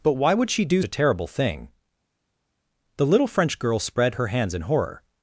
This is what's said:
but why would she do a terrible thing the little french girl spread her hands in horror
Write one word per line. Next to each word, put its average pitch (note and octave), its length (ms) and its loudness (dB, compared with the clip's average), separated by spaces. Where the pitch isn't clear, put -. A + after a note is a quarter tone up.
but D3+ 100 4
why C3+ 200 2
would A#3 160 0
she G#3 160 0
do F3+ 180 2
a - 60 -6
terrible G2+ 380 0
thing D2+ 420 -4
the C#3+ 80 2
little A3+ 200 4
french F3 320 -2
girl A#2 200 0
spread B2 380 0
her B2 100 -2
hands G2+ 280 -2
in F2 80 -4
horror A2 400 -2